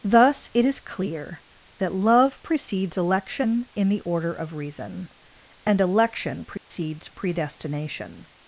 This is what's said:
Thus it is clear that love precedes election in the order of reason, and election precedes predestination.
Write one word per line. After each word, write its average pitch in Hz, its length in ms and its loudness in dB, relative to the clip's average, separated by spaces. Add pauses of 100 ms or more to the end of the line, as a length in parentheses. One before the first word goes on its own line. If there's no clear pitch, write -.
Thus 233 500 6
it 240 120 4
is 269 140 0
clear 160 600 -8 (380)
that 185 140 -2
love 233 480 4
precedes 190 560 -2
election 220 800 0
in 196 140 2
the 208 120 0
order 170 320 -2
of 160 200 -8
reason, 160 560 -10 (560)
and 202 160 2
election 190 640 0
precedes - 640 -8
predestination. 147 1200 -6 (180)